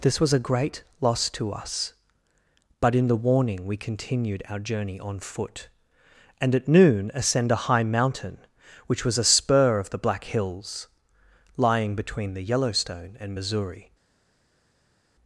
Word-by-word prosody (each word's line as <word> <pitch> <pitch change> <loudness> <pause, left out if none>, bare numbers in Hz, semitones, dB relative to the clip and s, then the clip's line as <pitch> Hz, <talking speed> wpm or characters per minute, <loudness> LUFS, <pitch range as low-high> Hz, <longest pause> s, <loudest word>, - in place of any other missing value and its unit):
This 135 -1 +2
was 160 -3 +2
a 140 - +4
great 130 +5 -2 0.2
loss 120 -2 +2
to - - -5
us, - - -5 0.9
but 120 0 +3
in 125 0 +3
the 120 -1 +3
warning 120 -6 +1
we 105 +1 -4
continued 110 -1 -5
our 105 -1 -8
journey 105 -3 -6
on 100 -1 -9
foot, - - -9 0.7
and 130 -1 +2
at 130 +2 -2
noon 145 - +7
ascend 125 -1 +1
a 115 - -1
high 120 -3 +4
mountain, 120 +4 -1 0.5
which - - -2
was 125 -1 0
a 115 - 0
spur 135 0 +6
of 100 -1 -6
the - - -6
Black 100 -5 -2
Hills, 100 -4 -6 0.7
lying 115 -4 +1
between 105 -1 -7
the 95 - -9
Yellowstone 105 -4 -2
and 100 -2 -10
Missouri. 95 -2 -6
115 Hz, 150 wpm, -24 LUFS, 100-125 Hz, 0.9 s, noon